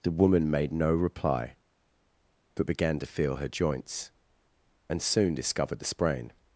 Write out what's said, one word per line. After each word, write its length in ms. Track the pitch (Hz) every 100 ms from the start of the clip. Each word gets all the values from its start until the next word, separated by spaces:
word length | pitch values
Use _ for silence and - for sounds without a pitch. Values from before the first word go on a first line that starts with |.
The 80 | 87
woman 380 | 80 95 90 78
made 220 | 73 73
no 200 | 80 80
reply, 640 | 82 87 - 78 64 62 - _ _ _ _ _ _ _ _ _
but 100 | -
began 320 | - 78 82 76
to 60 |
feel 300 | - - 73
her 120 | 67 69
joints, 600 | - 82 65 - - - _ _ _ _ _ _ _ _
and 100 | 80
soon 360 | - 113 95
discovered 480 | 69 - - 71 69
the 60 |
sprain. 480 | - - 85 65 58 - _